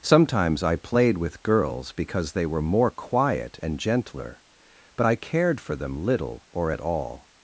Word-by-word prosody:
Sometimes 90 - +5
I 80 - +3
played 120 -3 +3
with 85 0 -6
girls 110 - +1
because - - -4
they 85 - -1
were 80 0 -2
more 105 +10 +3
quiet - - -1
and 80 -2 -4
gentler, 115 - -3 0.5
but 120 - +3
I 115 0 +5
cared 165 -3 0
for 75 - -6
them 70 +5 -7
little 125 -1 -2
or 85 -2 -2
at 80 - -3
all. 80 -2 -5
90 Hz, 170 wpm, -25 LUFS, 80-120 Hz, 0.5 s, Sometimes